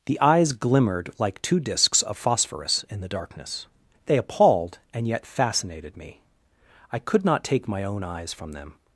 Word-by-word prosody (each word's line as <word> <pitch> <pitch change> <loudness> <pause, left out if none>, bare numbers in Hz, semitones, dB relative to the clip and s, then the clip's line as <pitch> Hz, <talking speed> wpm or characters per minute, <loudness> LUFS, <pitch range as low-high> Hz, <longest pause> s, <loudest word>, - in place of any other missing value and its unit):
The 140 - -2
eyes 155 +1 +5
glimmered 120 -7 +1
like 105 -3 -3
two 180 - +1
discs 160 - +5
of - - -9
phosphorus - - 0
in 105 -2 -10
the 95 - -9
darkness. - - -9 0.4
They - - +4
appalled 85 +1 +3
and 115 0 -4
yet 115 0 -4
fascinated 80 -4 -3
me. - - -18 0.7
I - - -4
could 220 -2 0
not 195 - +2
take 130 -3 -2
my 100 -3 -5
own 100 0 -6
eyes 85 -2 -8
from 80 -2 -14
them. 75 +1 -15
105 Hz, 175 wpm, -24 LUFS, 85-135 Hz, 0.7 s, eyes